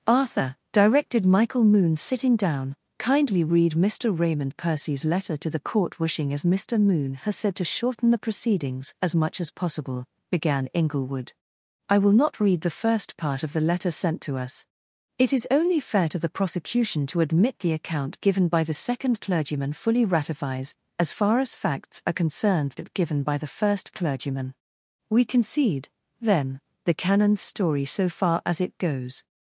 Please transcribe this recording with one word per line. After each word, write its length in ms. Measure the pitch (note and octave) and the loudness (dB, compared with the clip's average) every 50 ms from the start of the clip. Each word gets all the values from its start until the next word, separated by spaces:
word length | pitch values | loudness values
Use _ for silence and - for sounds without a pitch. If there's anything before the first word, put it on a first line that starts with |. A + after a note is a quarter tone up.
| _ | _
"Arthur," 480 | - A#3+ C4+ C4+ A#3+ - - C#3 B2+ C3+ _ _ _ | 4 2 4 2 0 0 -2 -2 -2 -4 _ _ _
directed 560 | - G#3+ G3+ G#3+ A#3+ C#4+ C#4+ _ - A#3 F#3 | 4 4 6 6 4 2 2 _ 0 2 4
Michael 360 | F#3 F#3 G3 A#3 A3+ - B3 A3+ | 4 4 4 4 2 2 4 4
Moon, 320 | G#3 G#3 G#3 F3+ E3 D#3+ | 6 6 6 4 4 2
sitting 400 | D#3 - - B3+ A#3+ - B3+ A#3+ | 0 -2 -4 -4 0 2 2 2
down, 400 | G#3+ G3 E3+ D3 C3+ C3 C3 C#3 _ _ _ _ | 2 2 0 0 -2 -4 -6 -8 _ _ _ _
"kindly 460 | _ - A#3 C4+ D4 D4+ B3 G3+ F3+ E3 | _ 0 2 2 2 2 2 2 0 2
read 320 | D3+ E3+ E3+ E3+ E3 D3+ | 4 4 4 4 4 4
Mister 360 | D#3+ F3+ G#3+ - - - A3+ | 2 2 2 0 0 -2 -2
Raymond 460 | F#3 D#3+ E3+ E3 D#3+ D3 C#3+ C3+ - | 0 2 0 0 0 0 -2 -4 -6
Percy's 480 | - - E3+ D#3+ C#3+ - - C#3+ C3+ - | -4 -2 -2 -2 -2 -2 -4 -4 -2 0
letter 320 | D#3 E3 F#3+ - - D#3+ | 0 0 -2 -2 -4 -6
to 120 | C#3+ - D#3+ | -4 -4 -4
the 100 | C#3 - | -4 -4
court." 400 | _ - - A3 F3+ - - - | _ -2 0 0 0 0 -2 -4
"Wishing, 340 | E3 D#3+ - - D3 C#3 C#3+ | -2 -2 -2 -2 -2 -2 -2
as 100 | C#3+ - | 0 2
Mister 360 | F3 F#3 F#3+ - - A#3+ G#3+ | 0 0 0 -2 -2 0 2
Moon 340 | G#3 G3+ F#3 D#3 C#3 C3+ C3+ | 2 2 2 2 0 -2 -4
has 200 | C3+ - G#3 G3+ | -4 -4 -6 -4
said, 200 | - - G3+ F#3 | -2 -2 -4 -2
to 80 | - F3+ | -2 -4
shorten 440 | - - - A#3 B3 A#3+ - - A#3 | -4 -2 -2 -2 -4 -2 0 2 2
the 80 | A#3 | 2
proceedings 760 | A3 - A3+ G#3+ - - A#3 G#3 E3+ D3+ C3 B2+ C3 C3 - - _ | 2 -2 -6 -6 -2 0 0 0 0 0 -4 -6 -6 -10 -12 -6 _
as 140 | - E3 - | -4 0 2
much 260 | E3 D#3 D#3 - - | 0 0 0 -2 -6
as 120 | F3 - | -8 -8
possible," 560 | _ - F#3 E3 - - C3+ - B2+ B2 B2 _ _ _ _ _ | _ -4 -4 -4 -4 -4 -6 -6 -6 -6 -8 _ _ _ _ _
began 340 | - D#3 - D#3+ C#3+ C3+ C3 - - | -4 -2 0 0 0 0 -2 -2 -2
Inglewood, 600 | F3 D#3+ D3+ D3+ C#3 C3 C3 C#3 C3 B2+ - _ _ _ _ _ _ _ _ _ _ _ | 0 0 0 0 -2 -4 -2 -4 -6 -6 -10 _ _ _ _ _ _ _ _ _ _ _
"I 120 | - G3 G#3 | 0 0 2
will 140 | G3 G3+ G3+ | 4 4 4
not 260 | A3+ C#4+ - - - | 4 2 2 -2 0
read 220 | G#3+ G3+ F#3 D#3+ | 0 0 0 0
the 140 | - F3 - | -2 -6 -6
first 400 | - - A3+ A3+ G#3 - - - | -2 -2 -2 -2 -2 -4 -8 -10
part 280 | - D#3+ D3 C#3 C3 - | -6 -4 -4 -2 -4 -6
of 100 | D3 D3+ | -4 -2
the 80 | D#3+ | 0
letter 300 | D#3 D#3+ F3 F3 - F#3 | 0 0 0 0 -2 -4
sent 300 | D3+ - - E3+ D#3+ - | -4 -2 -2 -2 -2 -4
to 160 | - - C3+ | -6 -6 -4
us. 280 | C3 B2+ A#2+ - - - _ _ _ _ _ _ _ _ _ _ - | -4 -6 -8 -10 -14 -18 _ _ _ _ _ _ _ _ _ _ -2
It 120 | C4 A#3 | 0 0
is 160 | C#4 B3+ - - | 0 -2 0 0
only 280 | B3+ D4+ E4+ F4 F4+ D#4 | 0 2 2 2 0 0
fair 300 | - - - G3 E3+ D#3 | -2 0 0 2 2 2
to 100 | - D#3+ | -2 -2
the 140 | F3 D#3+ _ | -4 -4 _
prosecution 720 | - G3 F3+ - F3 - - - A#3+ A#3 - - D#3 C#3+ | -2 -4 -2 -2 -6 -6 -2 0 0 0 0 0 -2 -2
to 160 | C3+ - E3+ | 0 0 0
admit 380 | E3 D3 D#3+ E3 G3+ C4 - _ | 0 2 4 2 2 2 0 _
the 140 | - F3 D#3+ | -2 -2 -2
account 460 | D#3 - - E3 D3 C3+ C#3 - _ | -2 -4 -4 -4 -4 -4 -4 -8 _
given 260 | - G3+ F3+ G3 F#3 | 0 0 2 2 2
by 160 | E3 F3 E3 D#3+ | 2 2 2 2
the 100 | D3+ D3+ | 0 -2
second 480 | - - - B3 - - B3+ A#3 - | -4 -2 -4 -4 -2 0 -2 -2 -2
clergyman 540 | - - F#3 E3 D3+ - D3+ C#3 C#3 C#3 D3 | -2 -2 0 0 0 -2 -2 -2 -2 -4 -6
fully 320 | - - A3+ A3+ B3 A#3+ | -2 -2 0 2 2 2
ratifies, 680 | F#3+ F3+ D#3 C#3+ - D3+ - D3 C3+ C3 C3 C3 - - _ _ _ _ | 2 2 0 0 -2 -6 -4 -4 -4 -4 -4 -6 -8 -12 _ _ _ _
as 140 | - E3+ - | -2 -2 -2
far 280 | - - G#3 G3+ A3 B3+ | 0 0 0 2 2 2
as 140 | C4+ - - | 0 -2 -6
facts 480 | - - E3+ C#3 - - _ - - _ | -4 -4 -2 -2 -4 -8 _ -18 -6 _
are 80 | E3 E3+ | -4 -2
concerned, 580 | - E3+ D#3 - - - G#3 F#3+ D#3+ C#3+ C#3 - | 0 -2 -2 0 0 0 2 2 2 0 -2 -4
that 160 | - F3 - _ | -8 -12 -8 _
given 280 | - F3 D#3 D3+ C#3+ | -2 -2 0 0 -2
by 140 | C#3 D3 C#3+ | 0 -2 -2
the 120 | C#3+ D3+ | -2 -4
first 460 | C#3+ - - G#3+ G#3 G3+ G3 - - _ | -8 -6 -2 0 0 0 -2 -4 -12 _
clergyman. 600 | - F3+ D3+ C3+ C3 - C#3+ C3 C3+ C3 C3 - _ _ _ _ _ _ _ _ _ _ _ | -4 -2 -2 -2 -2 -4 -4 -4 -4 -6 -8 -10 _ _ _ _ _ _ _ _ _ _ _
We 160 | G#3+ A#3 B3 | 2 2 2
concede, 640 | - - B3 A3 - - D4+ C#4+ A3 D3 C3+ C3 _ _ _ _ _ _ _ | 4 2 0 0 2 0 0 2 2 0 -2 -6 _ _ _ _ _ _ _
then, 400 | A#3 A3 G3 D3+ C3+ C3 C3 C3+ _ _ _ _ _ | 0 2 2 2 2 -2 -6 -8 _ _ _ _ _
the 80 | F3 D#3+ | -2 -2
canon's 480 | - - F3+ G3 G3+ G#3 G#3 G#3 F#3+ | 0 2 2 4 4 4 4 2 0
story 420 | - - - - F#3+ E3 D3 C#3+ C#3 | -2 -10 -4 -2 0 0 2 0 -2
so 240 | - - - F#3+ | -2 -2 0 0
far 340 | F3+ - - F3+ F3 E3 E3+ _ | -2 0 0 0 2 2 0 _
as 160 | F3+ E3+ - | -2 -2 0
it 160 | F3+ - _ | -2 -4 _
goes. 460 | _ - E3 C#3+ C3 B2 B2+ - - _ _ _ _ | _ -2 -2 -2 -2 -6 -8 -10 -14 _ _ _ _